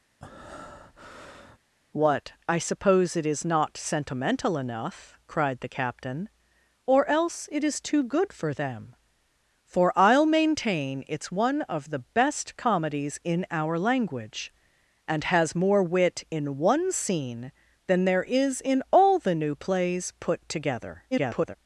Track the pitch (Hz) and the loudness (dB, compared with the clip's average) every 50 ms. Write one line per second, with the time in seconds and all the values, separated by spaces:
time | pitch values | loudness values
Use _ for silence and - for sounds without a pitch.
0 | _ _ _ _ - - - - - - - 679 679 659 587 587 - - _ - | _ _ _ _ -20 -20 -20 -20 -18 -18 -16 -16 -16 -18 -18 -20 -20 -20 _ -20
1 | - - - - - - - - - - - _ _ _ _ _ _ _ - 147 | -20 -20 -20 -20 -20 -20 -20 -20 -20 -20 -20 _ _ _ _ _ _ _ -2 2
2 | 151 151 143 123 _ - - _ _ - 170 165 - - 196 _ - 202 190 185 | 2 2 2 0 _ -10 -20 _ _ -2 -2 -2 -2 -4 -6 _ 2 4 4 4
3 | 180 165 - 175 151 151 151 - - 165 170 156 147 - _ - - - 180 151 | 4 2 0 -2 -2 -2 -2 -2 -2 0 2 2 2 0 _ -12 -6 -4 -4 -4
4 | 143 - 139 127 131 165 254 - - 226 170 143 131 120 117 113 117 170 - - | -4 -4 -6 -4 -2 -2 -2 -2 -2 -2 -2 -2 -4 -6 -6 -6 -8 -8 -10 -12
5 | - - - _ _ - - 170 151 139 131 - - - - - 131 123 - - | -20 -20 -20 _ _ -6 -2 0 0 0 -2 -4 -10 -10 -6 -4 -4 -4 -4 -6
6 | - 131 131 147 196 - _ _ _ _ _ _ _ _ _ _ _ - 262 269 | -8 -8 -6 -6 -8 -10 _ _ _ _ _ _ _ _ _ _ _ 4 4 4
7 | - - 294 311 339 339 - - - - 294 294 277 302 - - - - - 294 | 4 4 2 2 2 0 -4 -10 -12 -6 -4 -2 -2 -2 -2 -4 -4 0 0 0
8 | 262 220 262 320 392 392 - - - 156 139 - 147 135 120 107 104 117 123 _ | 0 2 0 0 0 -2 -4 -6 -4 -4 -4 -4 -4 -6 -6 -8 -12 -16 -20 _
9 | _ _ _ _ _ _ _ _ _ _ _ _ _ _ - 185 180 - - - | _ _ _ _ _ _ _ _ _ _ _ _ _ _ 2 2 2 4 6 6
10 | 190 208 247 285 311 311 311 320 311 311 311 - - 226 185 156 139 135 135 135 | 6 8 8 6 6 4 4 4 4 2 0 0 0 -2 -2 -2 -2 -4 -6 -8
11 | - - 156 147 - - 180 185 226 254 277 294 294 - 160 156 139 156 151 139 | -8 -8 -8 -8 -8 -6 -2 0 0 0 0 -2 -4 -4 -6 -6 -6 -6 -8 -8
12 | 127 _ _ 226 247 294 - - - - - - - 247 208 170 160 151 147 147 | -8 _ _ 2 2 2 0 -6 -10 -12 -14 -2 0 0 2 2 0 -2 -4 -4
13 | 143 147 - - _ 175 170 175 185 - - 160 156 156 165 165 180 226 262 262 | -6 -6 -8 -6 _ -2 -2 -2 -2 -4 -4 -4 -2 -2 -2 0 0 0 0 0
14 | 233 180 139 120 110 110 - - - - _ _ _ _ _ _ _ _ _ _ | -2 -4 -6 -10 -10 -10 -12 -14 -14 -14 _ _ _ _ _ _ _ _ _ _
15 | _ - 160 151 143 - 185 170 165 156 - 170 185 196 202 202 190 160 175 185 | _ -4 -4 -4 0 2 2 2 2 2 0 0 2 4 4 4 2 2 2 2
16 | 180 170 _ - - _ 160 156 147 143 139 135 151 196 254 320 359 381 359 - | 2 2 _ -4 -10 _ -6 -4 -4 -4 -4 0 2 2 2 2 0 -2 -4 -4
17 | - - 208 160 135 123 120 117 120 131 _ _ _ _ _ _ _ - 185 180 | -4 -2 -4 -4 -4 -6 -10 -10 -12 -14 _ _ _ _ _ _ _ 2 2 4
18 | 185 185 185 185 - - 240 262 277 277 262 - - 269 269 269 - _ - 349 | 4 2 2 0 0 0 0 0 2 0 -2 -4 -2 0 0 0 0 _ 6 6
19 | 392 392 392 339 - 196 170 160 156 151 147 _ - - 190 185 180 180 180 180 | 8 8 4 4 2 0 0 0 0 -2 -4 _ -2 -2 0 0 0 0 -2 -4
20 | - - _ _ - - 170 - _ _ - 165 143 151 123 113 - 95 85 - | -6 -10 _ _ -4 -4 -4 -4 _ _ -8 -4 -2 -2 -4 -4 -8 -12 -14 -16
21 | _ _ 262 262 143 120 113 - 165 - 101 _ _ | _ _ -2 -2 0 -2 0 -2 -2 -4 -4 _ _